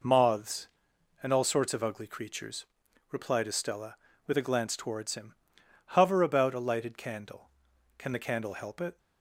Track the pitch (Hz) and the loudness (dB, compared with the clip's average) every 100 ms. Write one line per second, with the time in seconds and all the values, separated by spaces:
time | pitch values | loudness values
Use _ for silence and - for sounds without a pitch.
0 | 123 131 120 107 110 - - _ _ _ | 6 8 8 4 -4 -10 -12 _ _ _
1 | _ _ 135 131 127 147 127 120 113 101 | _ _ 0 2 4 2 0 -2 -4 -6
2 | 110 - 107 - 110 - - _ _ _ | -14 -10 -10 -10 -10 -12 -14 _ _ _
3 | _ 143 - 123 107 - - 104 110 - | _ -10 -2 0 0 -4 -4 -6 -10 -16
4 | _ _ - 143 131 123 113 - - 110 | _ _ -2 -2 2 0 0 -6 -6 -6
5 | 110 - 110 _ _ _ _ _ _ - | -6 -10 -12 _ _ _ _ _ _ 4
6 | 185 190 165 139 131 127 123 117 117 - | 6 6 4 4 2 0 -2 -2 -4 -10
7 | 127 107 104 - _ _ _ _ _ - | -10 -10 -12 -18 _ _ _ _ _ -10
8 | 139 123 - 117 110 95 104 - 175 - | -6 -4 -4 -4 -4 -8 -12 -8 -8 -8
9 | _ _ | _ _